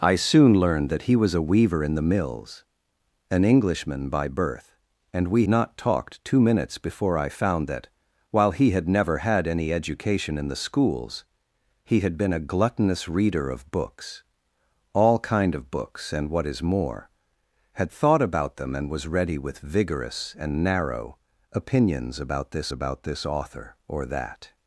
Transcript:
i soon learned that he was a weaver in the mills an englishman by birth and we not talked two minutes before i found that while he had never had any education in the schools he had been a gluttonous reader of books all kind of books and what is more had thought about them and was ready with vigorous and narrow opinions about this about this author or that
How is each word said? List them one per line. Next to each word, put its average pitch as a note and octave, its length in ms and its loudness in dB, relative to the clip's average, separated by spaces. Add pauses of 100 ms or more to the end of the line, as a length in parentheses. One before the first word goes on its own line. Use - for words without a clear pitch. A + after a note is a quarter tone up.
i F#2 120 4
soon B2 440 8
learned D#2 300 2
that D#2 140 -4
he B2 120 4
was G#2 200 2
a E2 80 2
weaver F2 400 2
in D2+ 100 0
the D#2 80 -2
mills D2+ 640 -2 (680)
an F#2 160 4
englishman E2 640 2
by D2 180 -2
birth C2+ 480 -6 (380)
and F2+ 140 0
we A2 200 2
not A2+ 320 0
talked - 460 -4
two C3+ 160 2
minutes A2+ 360 2
before - 400 -4
i D2 120 -2
found E2 400 -2
that C2 180 -8 (460)
while G#2 180 4
he A#2 220 2
had F2+ 160 0
never F2+ 300 2
had F#2 280 0
any E2 260 -2
education E2 680 -4
in D2 100 -4
the C2+ 80 -6
schools C#2+ 680 -2 (600)
he A2+ 160 2
had F2+ 180 -2
been G2 140 0
a E2 80 -2
gluttonous F#2+ 680 0
reader E2+ 400 0
of B1+ 220 -8
books - 540 -8 (680)
all A2+ 260 4
kind G2 360 0
of C#2+ 160 -10
books - 400 -8
and D2+ 200 -4
what D#2+ 160 -2
is C#2 160 -6
more D#2+ 480 -2 (640)
had F#2 160 -4
thought D3+ 320 2
about D#2 340 -2
them C2+ 180 -6
and C#2+ 160 -4
was D2 160 -6
ready E2+ 320 -2
with C2+ 220 -10
vigorous D2 760 -4
and D2+ 280 -2
narrow C2+ 520 -2 (360)
opinions D#2 680 0
about C#2 320 -6
this D2+ 240 -6
about C2+ 340 -6
this D2 240 -8
author C#2+ 480 -8 (140)
or C#2+ 180 -6
that B1+ 460 -10 (140)